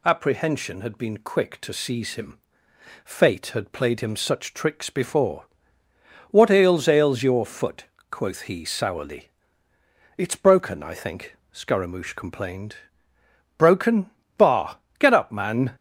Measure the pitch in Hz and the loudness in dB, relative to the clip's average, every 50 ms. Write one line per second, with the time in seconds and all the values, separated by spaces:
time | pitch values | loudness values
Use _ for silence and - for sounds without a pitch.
0 | _ 180 165 - - 147 127 - - 160 151 - - - - 95 101 120 101 _ | _ 0 0 0 0 -2 -2 0 -2 -2 -2 -4 -6 -10 -10 -10 -10 -10 -8 _
1 | 123 110 107 - _ - - 165 123 - - - - - - - - - 123 120 | -8 -8 -8 -8 _ -4 -4 -4 -4 -4 -8 -14 -12 -12 -10 -10 -6 -6 -6 -6
2 | 110 - - - 76 69 - _ _ _ _ _ _ _ _ _ - - - - | -6 -8 -10 -10 -12 -12 -16 _ _ _ _ _ _ _ _ _ -20 -20 -20 -20
3 | _ - - - 185 139 98 87 - - - 117 101 _ - - 131 120 120 110 | _ -18 2 4 4 4 4 0 -8 -6 -6 -6 -6 _ -6 -2 -2 -2 0 -2
4 | 123 110 107 - - - 147 - - - _ - - 156 - _ - - _ 139 | -4 -6 -6 -6 -2 -4 -4 -4 -4 -14 _ -4 -4 -4 -4 _ -12 -8 _ -6
5 | 120 - - 151 131 95 73 - - _ _ _ _ _ _ _ _ _ _ _ | -6 0 0 0 0 0 -4 -8 -16 _ _ _ _ _ _ _ _ _ _ _
6 | _ _ _ - - _ - 202 226 220 196 196 190 180 175 160 120 170 147 151 | _ _ _ -20 -14 _ 6 6 6 8 6 6 6 6 4 4 4 4 4 6
7 | 147 143 135 113 127 131 127 120 107 - - - - 95 - - - _ _ _ | 4 4 2 0 0 0 0 0 -2 -4 -6 -6 -6 -6 -6 -12 -20 _ _ _
8 | _ _ - - 117 98 - - - - 95 85 80 - - - 117 101 90 80 | _ _ -8 -6 -6 -6 -6 -10 -10 -10 -10 -10 -8 -10 -6 -4 -4 -4 -4 -6
9 | 73 73 73 - - _ _ _ _ _ _ _ _ _ _ _ _ _ _ _ | -10 -10 -14 -16 -18 _ _ _ _ _ _ _ _ _ _ _ _ _ _ _
10 | _ _ _ - 180 175 - _ - 190 190 185 - - - 76 73 80 82 - | _ _ _ -8 -6 -6 -6 _ 4 6 6 6 2 -4 -10 -10 -10 -12 -14 -10
11 | - - 80 - - - - _ _ _ _ - - - 120 98 92 87 87 92 | -10 -10 -10 -10 -14 -18 -20 _ _ _ _ -18 -4 -4 -2 -2 -2 -6 -10 -10
12 | 87 - - - - 90 - - 104 90 90 95 101 107 - - _ _ _ _ | -12 -12 -12 -12 -12 -14 -10 -10 -10 -10 -10 -12 -14 -14 -16 -20 _ _ _ _
13 | _ _ _ _ _ _ _ _ _ _ _ _ 156 165 190 185 - 233 233 214 | _ _ _ _ _ _ _ _ _ _ _ _ 6 6 6 6 2 0 0 0
14 | 185 - _ _ _ _ _ - 214 156 127 104 - - - _ _ _ _ _ | -2 -4 _ _ _ _ _ 4 4 6 6 2 -2 -6 -12 _ _ _ _ _
15 | - 277 240 170 - _ 110 104 98 107 110 120 135 127 - _ | 4 4 6 4 2 _ -8 -6 -4 -2 0 0 -2 -2 -4 _